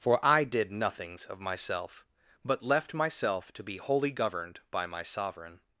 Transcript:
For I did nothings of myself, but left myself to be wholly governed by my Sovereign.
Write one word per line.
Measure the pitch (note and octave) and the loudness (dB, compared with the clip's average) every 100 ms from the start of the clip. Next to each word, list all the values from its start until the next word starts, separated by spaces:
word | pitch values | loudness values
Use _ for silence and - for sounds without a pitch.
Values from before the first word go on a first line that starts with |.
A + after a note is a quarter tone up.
For | B2 A#2+ | 4 6
I | C#3+ D3+ | 6 6
did | C3+ A#2+ G2+ | 4 0 0
nothings | G#2 G#2+ - F2 F2+ - | 0 0 -2 -12 -12 -12
of | F#2+ | -8
myself, | F#2+ F#2 - F2+ F2+ - _ _ _ _ | -4 -4 -2 -4 -4 -12 _ _ _ _
but | C3 C3 | -2 -2
left | A#2+ C#3+ - | 4 2 2
myself | D#3+ D#3+ - A2+ F#2+ - | -2 -2 0 0 0 -4
to | - | -12
be | G#2 F#2+ | -10 -8
wholly | - C#3 C#3 | 0 2 2
governed | B2 A2 F2+ E2+ - _ | 2 0 0 -8 -14 _
by | F#2 F2 | -4 -2
my | E2+ | -4
Sovereign. | E2+ - G2 E2+ E2 F2 _ _ | -4 -2 -4 -4 -14 -16 _ _